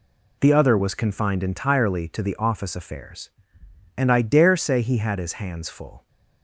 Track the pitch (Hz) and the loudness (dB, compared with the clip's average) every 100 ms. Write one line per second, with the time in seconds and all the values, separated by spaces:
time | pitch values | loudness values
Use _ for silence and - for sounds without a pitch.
0 | _ _ _ _ 143 147 135 107 98 - | _ _ _ _ 4 4 4 4 2 -2
1 | 110 - 104 98 92 92 135 139 110 90 | -4 -2 -2 0 -2 -2 0 2 2 -2
2 | 82 - 98 - 113 107 95 - - 71 | -4 -4 -4 -2 -2 -2 -6 -10 -10 -14
3 | 62 90 - _ _ - - - - - | -14 -18 -20 _ _ -20 -20 -20 -16 -2
4 | 131 123 110 143 175 185 - 127 113 123 | 2 2 4 6 6 4 0 -2 0 -2
5 | 110 98 85 - 98 82 80 - 67 - | -2 -4 -6 -8 -8 -8 -10 -12 -16 -16
6 | _ _ _ _ | _ _ _ _